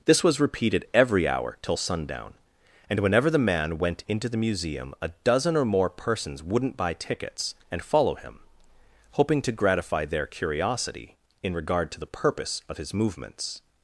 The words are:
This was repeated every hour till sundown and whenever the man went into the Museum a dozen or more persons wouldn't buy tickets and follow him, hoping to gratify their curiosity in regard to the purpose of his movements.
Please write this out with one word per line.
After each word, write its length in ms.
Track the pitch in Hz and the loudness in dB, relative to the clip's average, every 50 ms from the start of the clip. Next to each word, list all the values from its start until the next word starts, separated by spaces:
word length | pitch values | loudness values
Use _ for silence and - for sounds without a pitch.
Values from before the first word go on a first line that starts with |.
| _ | _
This 180 | - 160 - - | 6 6 6 6
was 160 | 175 147 139 | 2 4 4
repeated 460 | 143 135 - - 117 110 92 90 - - - | 2 0 2 0 0 2 2 0 -2 4 4
every 340 | 113 131 120 107 95 80 | 4 6 6 4 2 2
hour 300 | 71 65 64 62 60 - _ | 2 0 -2 -4 -6 -10 _
till 160 | - - 85 | -4 -4 -2
sundown 560 | - - - 92 82 76 67 71 60 53 52 - _ _ _ _ _ _ _ _ _ _ _ | -2 -2 -4 -2 -4 -4 -6 -8 -10 -10 -14 -18 _ _ _ _ _ _ _ _ _ _ _
and 80 | 104 107 | -2 2
whenever 320 | 101 98 98 117 131 165 | 2 4 4 4 4 4
the 80 | 160 151 | 2 4
man 400 | 123 98 87 80 78 80 82 78 | 2 2 2 2 0 -2 -2 0
went 240 | 87 87 85 - - - | 0 0 -2 -4 -4 -4
into 200 | 104 107 123 120 | -4 -2 -2 -2
the 80 | 117 | -2
Museum 560 | 110 113 113 107 87 85 80 73 65 64 67 - _ | 0 0 0 -2 -2 -4 -4 -6 -6 -8 -10 -10 _
a 100 | - 85 - _ | -8 -8 -8 _
dozen 340 | _ 120 117 135 135 170 165 | _ 2 2 4 2 2 2
or 80 | 156 135 | 2 2
more 240 | 113 101 95 92 90 | 4 4 2 2 2
persons 540 | - - - 117 113 - - - 71 69 | -2 -4 -2 -2 -2 -2 -4 -8 -10 -10
wouldn't 340 | 73 85 101 120 131 127 - | -4 0 0 0 0 0 -2
buy 160 | - 92 87 | -4 -4 -4
tickets 640 | 82 - - - 127 - - - _ - - - - _ _ _ | -4 -6 -6 -8 -6 -6 -6 -12 _ -8 -8 -8 -8 _ _ _
and 140 | 90 87 - | -8 -8 -2
follow 320 | - - 151 139 95 71 | 2 4 4 4 4 0
him, 240 | - - 60 - - - _ _ _ - - - - - _ _ _ _ - | -4 -10 -14 -16 -16 -20 _ _ _ -20 -20 -20 -20 -20 _ _ _ _ -6
hoping 300 | - - 143 - 156 143 | 0 0 2 4 2 0
to 100 | - - | 0 -2
gratify 520 | 113 107 104 98 92 90 - - - 78 78 | -2 2 2 2 2 2 0 -2 -2 -2 -2
their 220 | 73 82 78 71 | -2 -2 -4 -4
curiosity 920 | - - - 92 80 76 76 87 110 127 113 - - - - 58 - _ _ _ _ _ _ - | -4 -6 -4 -4 -2 -2 0 -2 -2 -2 -4 -6 -8 -8 -12 -16 -16 _ _ _ _ _ _ -6
in 100 | 95 90 | -4 -4
regard 380 | 82 82 80 90 87 82 78 | -4 -2 0 0 0 0 -2
to 80 | - - | -6 -12
the 60 | 76 - | -12 -12
purpose 560 | - - - 151 - - 64 - - - _ - | -8 0 0 0 0 0 -8 -8 -8 -10 _ -10
of 100 | 80 - | -10 -8
his 140 | - - | -8 -6
movements. 720 | - 98 113 107 87 - 60 50 - - - - - - _ _ _ _ | -2 0 0 0 -2 -6 -14 -14 -10 -10 -10 -10 -10 -14 _ _ _ _